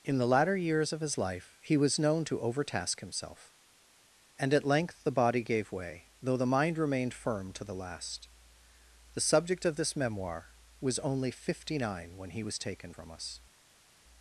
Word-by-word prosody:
In 140 Hz, -3 st, +1 dB
the 120 Hz, -2 st, +3 dB
latter 130 Hz, +10 st, +6 dB
years 155 Hz, -4 st, +2 dB
of 165 Hz, -1 st, -5 dB
his 150 Hz, -3 st, 0 dB
life 90 Hz, -1 st, -5 dB
he 155 Hz, -, +3 dB
was 145 Hz, +1 st, +4 dB
known 155 Hz, +1 st, +3 dB
to -, -, -2 dB
overtask 120 Hz, +5 st, -1 dB
himself; -, -, -8 dB, 0.9 s
and 135 Hz, 0 st, +1 dB
at 145 Hz, -1 st, +5 dB
length 150 Hz, +5 st, +2 dB
the 150 Hz, -, +1 dB
body 120 Hz, -2 st, +4 dB
gave 110 Hz, -3 st, -1 dB
way, 90 Hz, -3 st, -9 dB, 0.2 s
though 130 Hz, 0 st, +2 dB
the 130 Hz, 0 st, +2 dB
mind 160 Hz, +5 st, +3 dB
remained 130 Hz, -6 st, +1 dB
firm 100 Hz, -6 st, -4 dB
to -, -, -9 dB
the 100 Hz, -1 st, -9 dB
last. 80 Hz, -9 st, -8 dB, 0.9 s
The -, -, +2 dB
subject 170 Hz, +4 st, +4 dB
of 175 Hz, -4 st, +2 dB
this 160 Hz, -2 st, 0 dB
memoir 95 Hz, -, -4 dB, 0.2 s
was 130 Hz, -3 st, +1 dB
only 135 Hz, -3 st, -1 dB
fifty 155 Hz, +3 st, -4 dB
nine 95 Hz, -, -5 dB
when 95 Hz, -2 st, -12 dB
he 110 Hz, -, -6 dB
was 105 Hz, -2 st, -3 dB
taken -, -, -8 dB
from -, -, -16 dB
us." -, -, -9 dB
130 Hz, 180 wpm, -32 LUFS, 100-150 Hz, 0.9 s, latter